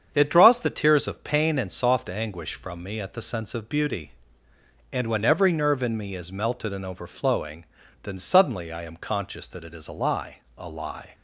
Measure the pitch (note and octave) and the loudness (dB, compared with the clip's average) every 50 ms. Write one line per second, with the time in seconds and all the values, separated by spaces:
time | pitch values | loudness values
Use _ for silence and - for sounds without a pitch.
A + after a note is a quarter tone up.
0 | _ _ - C#3 D3 C#3+ - E3+ F#3 A3+ A#3+ - - D3+ - - - D3+ D3+ C#3+ | _ _ 2 2 2 6 8 10 10 10 8 6 -2 -4 -2 2 4 4 4 4
1 | - - - - _ - D3+ D3 D#3 D#3+ D#3 C#3 G#2+ F#2 - - - B2 B2+ A#2+ | 2 -2 -8 -8 _ -2 0 0 2 2 0 0 -2 -2 -4 0 2 2 2 2
2 | - - F2+ G#2 A2+ A2 F#2 F2+ D#2 - - - - F#2 F2 E2+ F2 F#2+ G#2+ A2 | 0 -4 -4 -4 -4 -4 -4 -6 -8 -8 -10 -8 -8 -8 -8 -8 -6 -6 -6 -6
3 | G2+ G2 - A#2+ A2 - - A2+ A2 - - A#2 G#2+ - D3+ D3 D3+ D3 A2+ F2 | -6 -6 -6 -6 -4 -2 -2 -4 -4 -2 -4 -6 -4 -2 -2 0 0 0 -2 -6
4 | D2+ - - - - _ - _ _ _ _ _ _ _ _ _ _ _ - B2+ | -6 -10 -18 -20 -20 _ -20 _ _ _ _ _ _ _ _ _ _ _ -4 -2
5 | A#2+ A2+ A2+ G#2 G#2 A#2+ D#3 E3+ G3 F#3 E3+ D#3 D3+ D3 D3 B2+ B2+ A#2 A2+ A2 | 0 0 0 2 4 2 4 4 4 2 2 2 2 0 0 0 0 -2 -2 -2
6 | G#2 G2 F#2+ F2+ E2+ E2 F#2+ G2 G#2+ A#2 A#2+ - - G#2+ G2 G2 F#2+ F#2+ F#2 - | -4 -4 -6 -6 -6 -6 -4 -2 -2 -2 -2 -2 -4 -4 -4 -4 -4 -6 -6 -8
7 | F2 E2+ - - - C3+ B2 F#2 D#2 D2+ D2+ E2 - _ _ - - - - _ | -10 -12 -10 -2 0 0 2 0 -2 -6 -10 -12 -16 _ _ -20 -20 -20 -20 _
8 | - G#2 F#2+ F#2 - - - F#3 F#3+ D3 A2+ F2+ F2 E2 E2 E2+ E2+ E2 E2 - | -10 -8 -6 -4 -2 6 6 6 6 6 -2 -6 -6 -6 -6 -6 -8 -8 -10 -12
9 | - - A2 G2+ F#2+ - - E2 - - - F2+ D#2+ E2 D#2 E2 D#2 - D#2+ E2 | -6 -2 -2 -2 -2 -4 -10 -12 -12 -10 -12 -12 -12 -10 -12 -10 -10 -10 -6 -2
10 | A#2+ D3+ C#3 F2+ C#2 D#2+ - - _ _ _ - F2+ E2+ D#2+ D#2+ D#2+ D2+ D2+ D#2+ | -2 -2 -2 -2 -6 -10 -16 -20 _ _ _ -12 -12 -10 -8 -6 -6 -6 -8 -10
11 | - - - _ | -12 -18 -20 _